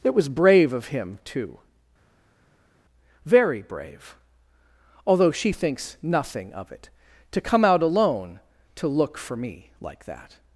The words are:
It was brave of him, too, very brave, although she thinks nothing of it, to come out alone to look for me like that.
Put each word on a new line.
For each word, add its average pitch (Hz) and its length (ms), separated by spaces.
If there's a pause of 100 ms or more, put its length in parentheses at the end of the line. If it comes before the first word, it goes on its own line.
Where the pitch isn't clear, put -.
It 262 120
was 156 140
brave 165 440
of 123 140
him, 101 360
too, 104 360 (1600)
very 170 380
brave, 76 540 (880)
although 185 260
she 208 200
thinks - 500
nothing 139 500
of 98 200
it, - 180 (420)
to - 80
come 226 240
out 180 180
alone 147 580 (360)
to 165 120
look 147 300
for - 200
me 101 320 (100)
like - 240
that. - 320 (200)